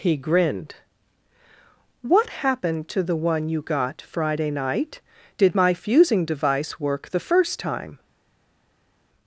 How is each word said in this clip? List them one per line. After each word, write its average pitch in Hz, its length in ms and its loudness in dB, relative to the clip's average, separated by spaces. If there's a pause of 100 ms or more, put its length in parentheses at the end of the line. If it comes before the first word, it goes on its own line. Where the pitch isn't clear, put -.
He 165 160 2
grinned. 135 560 0 (1300)
"What 359 400 2
happened 165 460 -2
to 190 160 -2
the 170 120 0
one 160 340 0
you 160 120 -2
got 131 400 -4
Friday 156 480 -2
night? 143 500 -4 (380)
Did 185 200 4
my 180 180 4
fusing 220 500 2
device 147 560 -2
work 143 300 -4
the 175 160 -2
first 349 320 2
time?" 147 400 -6 (1300)